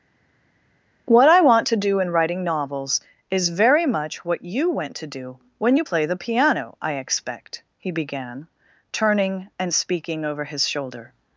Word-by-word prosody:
"What 240 +4 +8
I 360 +2 +8
want 235 -8 +5
to 230 - +1
do 200 -1 0
in 180 -2 -1
writing 170 +2 0
novels 140 -4 -2 0.3
is 185 -2 +2
very 250 - +4
much 155 - -3
what 175 0 -3
you 260 - -1
went 155 - -4
to 155 - -8
do 130 -2 -12 0.2
when 240 +4 +2
you 295 +5 +3
play 165 - -1
the 180 +4 -2
piano, 240 +9 0
I 155 - -3
expect," 135 -2 -5 0.2
he 185 - -7
began, 140 -3 -7 0.5
turning 195 -3 0
and 180 -2 -3
speaking 165 -2 -1
over 150 0 -4
his 145 -1 0
shoulder. 130 -5 -6
175 Hz, 165 wpm, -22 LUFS, 150-220 Hz, 0.5 s, What